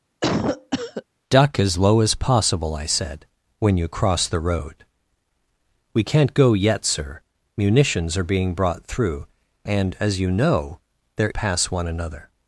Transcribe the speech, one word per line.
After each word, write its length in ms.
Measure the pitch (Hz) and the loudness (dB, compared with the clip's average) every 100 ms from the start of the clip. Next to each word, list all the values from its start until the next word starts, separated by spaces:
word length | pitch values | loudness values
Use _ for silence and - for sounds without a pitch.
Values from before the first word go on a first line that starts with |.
| _ _ 160 - - - _ 508 480 - _ _ _ | _ _ -2 0 -2 -4 _ -6 -6 -12 _ _ _
"Duck 300 | 131 143 - | 4 4 2
as 180 | 98 85 | 0 2
low 240 | 98 110 | 4 4
as 140 | 110 | 2
possible," 640 | - - 123 - 90 80 76 | -2 0 0 0 -4 -6 -6
I 100 | 76 | -4
said, 400 | - 71 73 - _ _ _ | -4 -6 -10 -18 _ _ _
"when 200 | 110 92 | 2 2
you 100 | 85 | 0
cross 400 | - 104 85 - | 0 0 0 -2
the 120 | 87 | -2
road." 440 | 85 85 71 - _ _ _ _ _ _ _ _ _ _ _ | -2 -4 -6 -16 _ _ _ _ _ _ _ _ _ _ _
"We 120 | 117 | -2
can't 300 | 98 156 143 | 2 2 4
go 180 | - 127 | 4 4
yet, 320 | 104 104 101 | 4 2 0
sir; 360 | - - 71 71 _ _ _ - | -4 -6 -8 -14 _ _ _ -2
munitions 600 | 101 117 139 98 82 90 | 2 4 2 0 -2 -4
are 60 | |
being 300 | 85 95 92 | -2 0 0
brought 320 | 90 92 85 - | 0 -2 -2 -8
through, 400 | - 104 73 - _ _ _ | -4 -2 -4 -12 _ _ _
and, 320 | - 101 95 - | -4 -2 -2 -2
as 200 | 104 95 | -2 0
you 100 | 92 | 0
know, 500 | 92 156 104 71 82 _ _ _ - | 2 2 0 -2 -14 _ _ _ -4
there 140 | 107 | -4
pass 400 | - 107 90 - | -2 -2 -2 -2
one 160 | 90 85 | -4 -4
another." 420 | 82 82 78 - _ | -4 -8 -10 -18 _